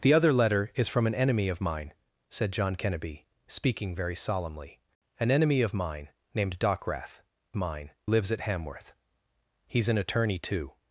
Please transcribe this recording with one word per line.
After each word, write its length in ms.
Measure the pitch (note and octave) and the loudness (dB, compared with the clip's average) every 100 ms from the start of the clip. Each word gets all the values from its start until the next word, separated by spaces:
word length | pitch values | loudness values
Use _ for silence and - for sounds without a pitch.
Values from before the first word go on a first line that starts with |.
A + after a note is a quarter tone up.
"The 120 | C3 | 6
other 200 | D#3 D#3+ | 6 6
letter 380 | B2+ A2+ G2+ G#2 | 6 4 4 0
is 120 | - A#2 | -2 0
from 180 | B2 | 2
an 100 | A2+ | 2
enemy 320 | A2+ C3 A2+ G2 | 2 2 2 0
of 140 | F2 | 0
mine," 320 | F2+ D#2 D2+ - _ _ _ | -2 -2 -8 -16 _ _ _
said 220 | - G#2 | -2 -2
John 240 | F#2+ F#2+ | 0 -2
Kenneby, 500 | F#2 G#2 E2+ E2+ D2 _ _ - | 0 -2 -2 -6 -10 _ _ -10
speaking 480 | - C#3 - G2 | -2 -2 -2 -6
very 200 | F2+ F2 | -4 -4
solemnly; 640 | E2+ - F#2+ E2 D#2 D2 - _ _ _ _ | -2 -2 -2 -4 -10 -14 -18 _ _ _ _
"an 100 | A#2 | 2
enemy 320 | C#3 D#3 C3+ | 4 4 4
of 120 | A2 | 2
mine, 360 | G2+ F2 D2+ D2 _ _ | 0 -4 -6 -12 _ _
named 240 | A2 G2 F2+ | -4 -4 0
Dockwrath, 640 | G#2 F#2+ - C#2+ - - _ _ _ | 0 0 -4 -6 -8 -20 _ _ _
mine 360 | G#2 F2 D2+ D2+ _ | -4 -4 -6 -12 _
lives 260 | - A2 G2 | 0 0 2
at 100 | - | -4
Hamworth. 520 | - F2+ D2+ - - _ _ _ _ _ _ _ _ | -4 -4 -6 -12 -18 _ _ _ _ _ _ _ _
He's 220 | A#2+ A2+ | -2 2
an 80 | A2 | 0
attorney 400 | F#2+ A#2 A2+ F#2 | 0 -2 0 -2
too." 360 | - F#2 C#2 _ _ | -2 -4 -4 _ _